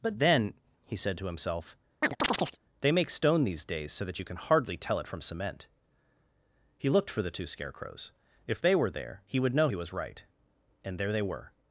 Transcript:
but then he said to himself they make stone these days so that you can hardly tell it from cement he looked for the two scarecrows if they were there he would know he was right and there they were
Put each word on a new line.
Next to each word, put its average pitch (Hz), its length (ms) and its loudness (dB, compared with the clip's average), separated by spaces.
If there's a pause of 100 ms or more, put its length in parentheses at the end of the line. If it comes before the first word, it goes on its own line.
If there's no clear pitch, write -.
but 110 180 -2
then 135 360 6 (300)
he - 100 -6
said 95 240 -2
to 95 80 -6
himself 85 500 -4 (1040)
they 143 120 4
make 175 160 2
stone 156 360 4
these 90 200 -2
days 76 280 -4
so - 120 -4
that 90 160 -6
you 92 60 -6
can 87 120 -10
hardly 120 400 2
tell 98 220 -2
it 73 80 -6
from 85 140 -8
cement 87 460 -8 (1080)
he 139 120 -2
looked 190 220 4
for 107 120 -2
the 87 80 -2
two 87 160 -6
scarecrows - 640 -8 (360)
if 113 140 -2
they 185 140 4
were 120 160 2
there 64 340 -10
he - 140 -2
would 127 160 2
know 151 140 4
he 113 100 0
was 85 160 -6
right 80 320 -8 (600)
and 92 140 -6
there 101 140 0
they 107 100 2
were 82 300 -4 (180)